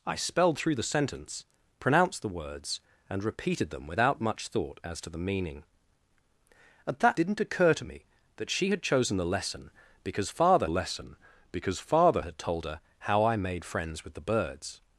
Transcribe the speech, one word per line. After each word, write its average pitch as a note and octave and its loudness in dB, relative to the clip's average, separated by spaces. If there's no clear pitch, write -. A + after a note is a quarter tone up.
I F3 -2
spelled E3+ 2
through D#3+ 0
the - -2
sentence, - -4
pronounced D#3+ 2
the A#2 -6
words D2 -8
and G2 -4
repeated A2 -2
them C2+ -10
without A2 2
much A2 -2
thought D#2 -4
as E2 -8
to - -12
the E2 -8
meaning; F2+ -4
at C#3 -4
that - 4
didn't F#3+ 0
occur F3+ 4
to C3 -2
me D2 -14
that A2 -6
she - 0
had G3 -2
chosen B2 2
the F2 0
lesson - -4
because G2+ -4
father E3 4
lesson - -4
because F2+ -4
father D#3 4
had E2 -10
told E2 -2
her D#2 -8
how G#2 2
I A2+ 4
made F#2 -2
friends D#2+ -6
with - -14
the D#2+ -12
birds. E2+ -4